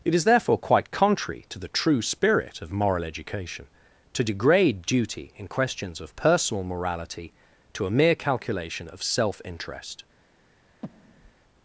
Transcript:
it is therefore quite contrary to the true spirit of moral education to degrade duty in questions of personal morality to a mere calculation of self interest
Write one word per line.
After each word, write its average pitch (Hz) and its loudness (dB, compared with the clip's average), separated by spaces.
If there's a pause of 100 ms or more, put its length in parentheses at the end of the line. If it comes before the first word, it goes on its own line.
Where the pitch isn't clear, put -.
it 160 0
is 165 2
therefore 214 4
quite - 2
contrary 190 0
to - -12
the 90 -10
true 143 2
spirit 170 0
of 82 -12
moral 98 2
education 82 -8 (460)
to 131 0
degrade 113 4
duty 110 -2
in 101 -14
questions 98 -4
of 78 -14
personal 156 2
morality 87 -6 (400)
to 101 -2
a 95 -2
mere 151 6
calculation 95 -4
of - -14
self - -2
interest - -12 (1600)